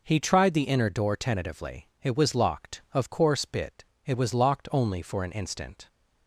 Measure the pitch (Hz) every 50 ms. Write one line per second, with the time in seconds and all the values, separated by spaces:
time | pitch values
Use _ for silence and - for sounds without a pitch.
0 | _ - 160 151 - - - 190 190 190 156 160 139 - 135 131 113 104 90 -
1 | 104 104 104 - - 131 113 92 123 - 78 - - 67 64 - - _ _ _
2 | - 139 117 147 151 - - 123 110 90 78 - - _ - - _ _ - 143
3 | 123 - - - 165 151 143 - - _ - 104 78 - _ - - _ _ _
4 | _ - 131 117 131 110 123 120 123 139 139 - _ - - 139 123 107 95 87
5 | 85 - - 98 92 90 - 107 95 - - - 73 64 - - - _ _ _
6 | _ _ _ _ _